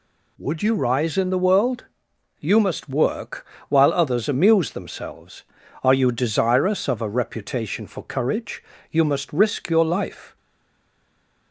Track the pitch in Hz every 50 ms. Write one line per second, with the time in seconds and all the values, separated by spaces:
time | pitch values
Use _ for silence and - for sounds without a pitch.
0 | _ _ _ _ _ _ _ _ 90 123 165 160 202 214 226 185 135 120 127 139
1 | 160 165 143 190 185 185 185 185 180 180 185 196 226 254 254 - - _ _ _
2 | _ _ _ _ _ _ _ _ - 151 202 220 208 196 156 - - - 127 147
3 | 151 95 76 87 113 _ - - - - - - - _ 143 139 135 156 175 185
4 | 165 131 123 120 107 - 127 135 170 214 226 202 151 - - 104 90 82 - -
5 | 95 80 78 80 82 90 - - _ _ _ _ _ - - - - 131 135 135
6 | 131 127 120 117 131 113 - 139 117 117 120 131 151 202 208 - - - 123 107
7 | 113 104 104 123 113 - - 113 - - - 120 113 101 - - 107 - - 104
8 | - - - 139 120 127 160 240 226 - - - _ - - - _ _ - 160
9 | 160 151 143 135 - - - 151 208 208 - - _ - 160 160 165 160 165 202
10 | 175 - - - - - _ _ _ _ _ _ _ _ _ _ _ _ _ _
11 | _ _ _ _ _ _ _ _ _ _